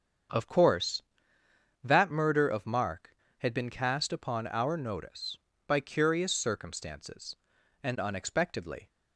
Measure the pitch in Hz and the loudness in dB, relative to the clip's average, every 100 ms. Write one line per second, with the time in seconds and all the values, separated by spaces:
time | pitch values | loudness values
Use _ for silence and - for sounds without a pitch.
0 | _ _ _ 113 - - 170 87 - - | _ _ _ -4 2 6 6 6 -2 -6
1 | _ _ _ _ _ _ _ _ 120 156 | _ _ _ _ _ _ _ _ 4 4
2 | 190 151 156 147 147 107 - 120 107 80 | 4 2 2 4 4 0 -2 0 0 -4
3 | - _ _ _ 127 120 123 - 127 139 | -14 _ _ _ -2 -2 -4 -2 -2 -2
4 | - 170 - 117 110 113 131 165 120 92 | -4 -4 -4 -4 -2 -2 0 -2 -4 -6
5 | - - - - _ _ - 147 - - | -8 -12 -10 -12 _ _ 0 0 0 0
6 | 156 165 180 - - 101 85 - 82 76 | 2 2 -2 -2 -2 -4 -6 -10 -10 -12
7 | - - - - _ _ _ _ 131 123 | -14 -14 -16 -16 _ _ _ _ -6 -2
8 | 101 95 - - 156 - 78 69 - _ | -2 -2 -2 0 0 -2 -8 -12 -14 _
9 | _ | _